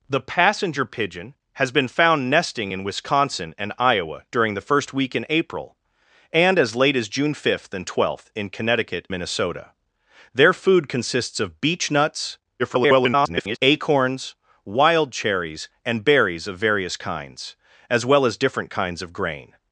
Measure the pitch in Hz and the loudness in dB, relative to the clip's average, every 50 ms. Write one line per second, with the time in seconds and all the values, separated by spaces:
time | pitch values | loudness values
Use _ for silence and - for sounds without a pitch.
0 | _ _ 139 - - - - 180 175 196 214 - 214 180 139 139 131 - - - | _ _ -4 -4 -4 -2 0 4 4 4 4 2 -4 -4 -2 -4 -6 -6 -4 -6
1 | 107 92 82 87 90 120 - _ _ _ _ - 135 131 123 147 131 120 - - | -6 -6 -6 -12 -14 -16 -18 _ _ _ _ -2 -2 0 2 0 -2 0 2 2
2 | 170 165 160 147 127 127 143 165 170 - - 123 107 98 95 95 95 98 95 - | 4 4 4 2 2 2 2 0 0 0 -6 -6 -6 -4 -6 -4 -6 -6 -6 -6
3 | - - 151 143 143 127 - - 90 80 78 - 101 104 - - 123 127 120 98 | -4 0 2 2 2 0 -2 -8 -10 -10 -8 -8 -8 -8 -4 0 2 2 2 2
4 | 85 78 73 67 _ _ - 123 113 110 101 98 - - 143 143 135 - - 135 | -2 -4 -10 -14 _ _ -2 0 0 0 -2 -6 -2 0 0 0 0 -2 -4 -4
5 | 135 127 - 123 113 - 156 160 165 _ - 80 67 69 _ _ _ _ _ _ | -4 -2 -4 -6 -4 -2 -2 -2 -2 _ -8 -10 -10 -12 _ _ _ _ _ _
6 | _ _ _ _ _ _ - 160 175 185 190 180 139 110 107 120 131 143 139 127 | _ _ _ _ _ _ 2 4 4 4 4 4 2 2 2 2 2 4 4 0
7 | 110 101 - 131 143 151 147 - - 120 98 87 - - - 92 87 - - 127 | -2 -2 -2 -2 -2 -2 -2 0 0 0 0 0 -4 -8 -10 -8 -8 -4 0 0
8 | 104 82 71 - _ _ _ 110 101 95 - - 110 113 120 117 104 - 90 87 | 0 0 0 -6 _ _ _ -8 -8 -8 -8 -4 -2 0 0 0 -2 -4 -6 -10
9 | - _ 95 90 87 - - - 104 90 76 69 - - _ _ _ _ _ _ | -8 _ -8 -6 -6 -6 -4 -4 -4 -4 -4 -8 -14 -18 _ _ _ _ _ _
10 | _ _ _ - - _ _ 117 143 180 175 - - 190 190 180 147 - - 127 | _ _ _ -20 -20 _ _ 4 6 6 4 2 2 4 4 4 2 0 -6 -6
11 | 110 - - 123 113 - - - 110 92 80 _ - 151 175 170 - - 147 143 | -4 -2 -4 -4 -4 -4 -4 -6 -6 -6 -6 _ -4 -4 -2 -4 -4 -2 0 0
12 | 147 156 _ - - - - _ _ _ _ _ 123 - - 127 147 147 135 131 | 0 0 _ -8 -10 -10 -12 _ _ _ _ _ -6 -2 0 2 4 6 6 6
13 | 127 123 120 139 143 151 - - - 98 113 - 135 135 151 147 - - 151 135 | 4 4 2 2 0 0 -2 -6 -4 -6 -4 0 2 2 2 2 0 0 2 2
14 | 127 127 131 131 - - - _ _ _ _ _ _ 101 98 127 147 160 170 160 | 2 0 -2 -6 -8 -12 -14 _ _ _ _ _ _ -6 0 2 4 4 4 2
15 | 156 127 - - - 113 98 92 85 80 78 76 - - _ _ _ 123 117 113 | 0 -2 -4 -4 -2 -2 -2 -2 -4 -6 -8 -12 -14 -16 _ _ _ -4 -4 0
16 | 104 147 147 135 113 95 85 82 80 107 92 90 113 107 107 101 92 87 - - | 2 4 4 4 4 2 -2 -6 -8 -10 -6 -2 0 0 0 0 -2 -6 -8 -8
17 | - 104 87 78 71 69 64 - - - - _ _ _ _ _ _ _ 123 117 | -8 -8 -8 -8 -8 -12 -16 -18 -18 -18 -18 _ _ _ _ _ _ _ -2 0
18 | 113 123 143 143 135 120 104 - 135 131 - 117 92 - - 110 98 87 87 82 | 4 4 4 4 4 2 0 0 -2 -2 0 -2 -8 -6 -4 -4 -4 -4 -4 -8
19 | 92 85 87 - 95 85 76 71 60 53 _ _ _ _ | -10 -12 -6 -6 -4 -4 -6 -8 -14 -20 _ _ _ _